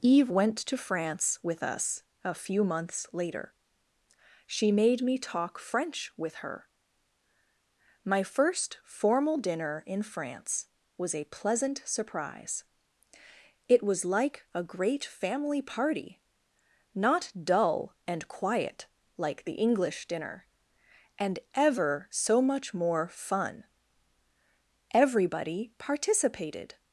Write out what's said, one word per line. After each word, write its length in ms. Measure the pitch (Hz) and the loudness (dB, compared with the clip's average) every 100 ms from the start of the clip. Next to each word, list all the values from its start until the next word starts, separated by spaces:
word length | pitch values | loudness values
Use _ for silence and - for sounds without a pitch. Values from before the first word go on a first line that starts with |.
Eve 300 | 247 277 247 | 8 8 8
went 260 | 185 214 220 | 4 4 2
to 200 | - 262 | -4 -6
France 600 | - 185 160 151 - - | -2 -2 -2 -2 -2 -2
with 180 | 170 165 | -2 -2
us 400 | 135 - - - _ _ | -2 -2 -4 -4 _ _
a 100 | 190 | -6
few 300 | 165 - 196 | -6 -2 0
months 460 | 202 160 165 - - | 2 0 -4 -10 -8
later. 420 | 175 175 - - _ _ _ _ _ _ _ - - _ | -6 -4 -6 -10 _ _ _ _ _ _ _ -20 -20 _
She 240 | - 214 | 2 4
made 300 | 202 226 247 | 6 6 4
me 160 | 254 262 | 2 0
talk 420 | - - 180 - | -2 -4 -4 -8
French 540 | - 233 330 - - | -2 -2 -2 -6 -12
with 200 | - 160 | -6 -8
her. 320 | - - - _ _ _ _ _ _ _ _ _ _ _ _ _ _ | -6 -10 -10 _ _ _ _ _ _ _ _ _ _ _ _ _ _
My 180 | 190 196 | 0 0
first 540 | 190 - 311 359 - - | 2 2 2 2 -6 -8
formal 520 | - - 208 247 302 311 | -18 0 2 4 2 0
dinner 460 | 196 165 156 151 | -2 -2 -4 -6
in 180 | - 196 | -6 -6
France 640 | 208 - 135 131 - - - _ _ - | -4 -6 -8 -10 -6 -8 -8 _ _ -6
was 160 | 180 | -4
a 120 | 151 | -4
pleasant 560 | 151 - 202 233 269 277 | -8 -4 -2 0 0 -4
surprise. 760 | - - 214 170 143 - - - - _ _ _ _ - - - - _ - | -4 -6 -4 -6 -6 -10 -10 -10 -10 _ _ _ _ -20 -20 -20 -20 _ 4
It 160 | 240 | 4
was 220 | 202 180 | 6 0
like 420 | 180 196 277 - _ | 0 0 0 -4 _
a 80 | 175 | -8
great 400 | 175 185 190 277 | -8 -2 -2 -2
family 580 | - - 185 180 294 285 | -6 -6 -4 -2 -2 -2
party 600 | 269 - 285 220 - - _ _ _ _ _ _ _ | -4 -2 -2 -2 -8 -18 _ _ _ _ _ _ _
not 360 | 190 214 339 - 180 | 0 2 2 -2 -8
dull 500 | 156 185 175 - - _ - | 2 4 4 0 -6 _ -6
and 200 | 170 - | -6 -8
quiet 600 | - 190 233 - - - _ _ | -4 -2 0 -2 -8 -20 _ _
like 300 | - 156 - | -6 -4 -4
the 80 | - | -8
English 540 | - 226 220 170 - - | -2 0 2 0 -4 -8
dinner, 400 | 165 - 190 _ _ _ _ _ - _ - | -8 -8 -12 _ _ _ _ _ -20 _ -4
and 200 | 202 180 _ | -2 -2 _
ever 540 | - 302 240 151 143 - | 2 4 4 0 0 -4
so 320 | - - 226 | -4 4 4
much 320 | 262 277 - | 4 0 -4
more 340 | 180 170 165 170 | -2 0 2 -2
fun. 560 | - - 196 156 - - _ _ _ _ _ _ _ _ _ _ _ _ | -8 -4 -2 -2 -6 -20 _ _ _ _ _ _ _ _ _ _ _ _
Everybody 760 | 226 277 233 175 160 160 175 247 _ | 4 6 4 2 0 -4 -6 -8 _
participated. 1000 | - 294 - 427 262 - 156 90 - - _ | -4 -2 0 2 0 -2 -8 -8 -14 -18 _